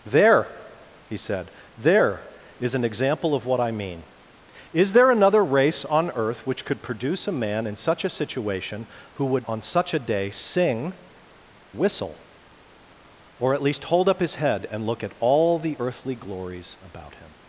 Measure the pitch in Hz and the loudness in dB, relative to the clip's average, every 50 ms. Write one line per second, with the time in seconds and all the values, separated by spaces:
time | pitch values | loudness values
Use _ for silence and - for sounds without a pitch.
0 | _ 107 110 151 196 226 214 127 - - - - - - - - - - - - | _ 4 4 6 8 8 6 6 4 0 -10 -16 -18 -18 -20 -20 -20 -20 -20 -20
1 | - - 110 101 - - 104 92 85 - - - - - - 110 113 151 190 208 | -12 -10 -10 -8 -4 -4 -4 -4 -4 -10 -16 -20 -20 -20 -18 0 2 4 6 6
2 | 160 110 95 87 - - - - - - - - 120 120 120 131 120 117 107 101 | 4 4 0 -4 -10 -18 -20 -20 -20 -20 -10 -4 -4 -2 0 0 -2 -2 0 0
3 | 131 135 151 147 - 160 147 127 107 123 127 123 120 117 113 107 101 92 87 82 | 0 0 0 0 0 0 0 0 0 0 0 0 0 -2 -2 -4 -6 -6 -8 -10
4 | 78 - - - - - - - - - - - - - - 160 196 196 196 240 | -14 -18 -20 -20 -20 -20 -20 -20 -20 -20 -20 -20 -20 -4 2 2 2 6 6 6
5 | 254 262 247 220 196 196 196 220 196 143 135 135 135 151 156 - - - 151 156 | 6 6 6 6 6 6 6 4 4 4 4 4 4 4 2 -2 -4 0 0 0
6 | 165 175 - 120 110 110 120 - - 131 127 - - - 143 113 - - 117 104 | 0 0 -2 -2 -2 -2 -2 -4 -4 -6 -6 -6 -4 -6 -6 -6 -4 -10 -8 -4
7 | 113 139 180 190 - 202 185 131 113 104 104 110 113 110 101 - - 165 170 - | -4 -4 -4 -4 -4 -4 -4 -2 -2 -2 -2 -2 -2 -4 -8 -4 -2 -2 -2 0
8 | - 180 - - 156 - - 135 107 104 98 92 - - 107 104 113 - - - | -2 -6 -4 -4 -6 -6 -4 -4 -4 -2 -4 -4 -6 -8 -10 -10 -12 -14 -18 -20
9 | - - - - 139 131 131 127 117 - 113 110 104 - - 170 175 - - 151 | -20 -18 -6 -4 -2 0 0 0 0 -2 -6 -6 -6 -2 0 0 0 0 -2 -4
10 | 123 113 110 98 98 98 98 - - - - 180 180 156 120 110 131 175 185 - | -2 -2 -2 -2 -2 -4 -6 -8 -8 -2 0 2 2 2 0 -2 -4 -8 -10 -12
11 | - - - - - - - - - - - - - - - 107 165 202 - - | -20 -20 -20 -20 -20 -20 -20 -20 -20 -20 -20 -20 -20 -16 -4 -2 0 0 0 -2
12 | 101 85 73 - - - - - - - - - - - - - - - - - | -6 -8 -8 -16 -20 -20 -20 -20 -20 -20 -20 -20 -20 -20 -20 -20 -20 -20 -20 -20
13 | - - - - - - - - 123 131 135 139 139 143 147 - - - 170 175 | -20 -20 -20 -20 -20 -20 -6 -2 0 0 0 2 0 0 -2 -2 -2 0 2 4
14 | 185 196 185 - 185 151 - - 151 139 110 98 98 - 110 107 110 107 117 - | 4 2 2 2 0 -4 -2 -2 0 0 0 0 -4 -6 -6 -4 -2 -2 -2 -4
15 | - 98 - - 117 120 139 151 165 170 170 160 156 160 143 123 120 127 123 - | -6 -10 -6 0 2 4 4 4 4 2 2 0 -2 -6 -4 -4 -6 -6 -6 -6
16 | - 127 127 117 - 98 98 92 92 90 90 90 87 - - - - 80 - 85 | -8 -8 -8 -8 -8 -10 -8 -8 -8 -8 -10 -10 -12 -14 -16 -16 -20 -18 -18 -18
17 | 78 76 - - 82 78 76 - - | -18 -18 -20 -20 -20 -20 -20 -20 -20